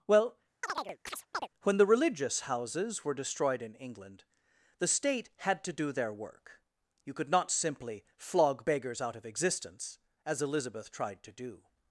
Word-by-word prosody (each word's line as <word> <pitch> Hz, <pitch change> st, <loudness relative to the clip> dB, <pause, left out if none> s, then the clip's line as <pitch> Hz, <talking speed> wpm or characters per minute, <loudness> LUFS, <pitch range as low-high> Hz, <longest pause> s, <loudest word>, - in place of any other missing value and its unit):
Well, 210 Hz, +3 st, +6 dB, 1.3 s
when 200 Hz, 0 st, +4 dB
the 205 Hz, -, +10 dB
Religious 240 Hz, +10 st, +4 dB
Houses 165 Hz, -, -3 dB
were 145 Hz, -1 st, -1 dB
destroyed 135 Hz, -2 st, 0 dB
in 110 Hz, -1 st, -11 dB
England 100 Hz, -7 st, -15 dB, 0.6 s
the 175 Hz, -, +1 dB
State 255 Hz, -, +3 dB
had 195 Hz, -1 st, 0 dB
to 180 Hz, -, -3 dB
do 150 Hz, -4 st, -2 dB
their 120 Hz, -5 st, -1 dB
work. 105 Hz, +1 st, -14 dB, 0.4 s
You 140 Hz, -, -9 dB
could 155 Hz, -, -5 dB
not 180 Hz, 0 st, +4 dB
simply 125 Hz, -10 st, -1 dB
flog 155 Hz, -7 st, +3 dB
beggars 130 Hz, -6 st, 0 dB
out 115 Hz, -1 st, -3 dB
of 115 Hz, -, -15 dB
existence, 175 Hz, -, -2 dB, 0.3 s
as 155 Hz, -2 st, -1 dB
Elizabeth 130 Hz, -7 st, -3 dB
tried 100 Hz, -3 st, -6 dB
to 110 Hz, -, -16 dB
do. 125 Hz, 0 st, -13 dB
140 Hz, 150 wpm, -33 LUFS, 120-180 Hz, 1.3 s, the